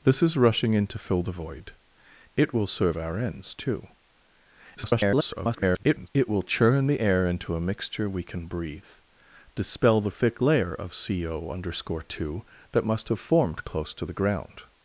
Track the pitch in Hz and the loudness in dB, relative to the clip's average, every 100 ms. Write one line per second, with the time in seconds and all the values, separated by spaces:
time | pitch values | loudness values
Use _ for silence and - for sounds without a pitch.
0 | 135 135 165 156 120 110 117 107 101 - | 4 4 2 6 4 6 2 2 2 -4
1 | - 92 87 87 78 80 - - _ _ | -2 0 0 -6 -10 -12 -16 -20 _ _
2 | - - - - - 117 101 - 92 82 | -20 -20 -6 -2 0 0 -2 2 0 0
3 | 82 90 120 - - - - 110 - - | -4 -4 -4 -6 -10 -6 -4 -4 -8 -20
4 | _ _ _ _ _ - - - - 113 | _ _ _ _ _ -20 -20 -10 -2 2
5 | 101 127 - - 95 - 95 90 151 - | 4 2 0 -2 -2 0 2 2 2 0
6 | 90 139 127 101 - - 117 139 135 147 | -2 -2 0 -2 -2 2 4 4 2 2
7 | 107 92 90 87 - 82 87 98 - - | 2 4 2 0 -2 -2 -2 -4 -6 -4
8 | 104 95 85 90 85 87 82 78 - - | -4 -4 -6 -10 -6 -6 -6 -8 -16 -20
9 | _ _ _ - - - 98 - 123 110 | _ _ _ -20 -12 -6 -4 4 4 4
10 | 104 - 117 - 127 151 87 - 90 - | 0 0 0 2 2 4 0 -4 -8 -8
11 | - 92 82 80 82 90 87 - - 82 | -2 -2 -2 -6 -6 -6 -6 -6 -4 -6
12 | - - 78 80 - - - - 110 110 | -6 -6 -6 -6 -10 -20 -2 0 0 -2
13 | - 110 - 165 107 78 - 80 76 - | -2 -4 2 2 2 -4 -6 -6 -6 -8
14 | 85 87 98 92 - - - _ | -8 -2 0 0 -6 -18 -20 _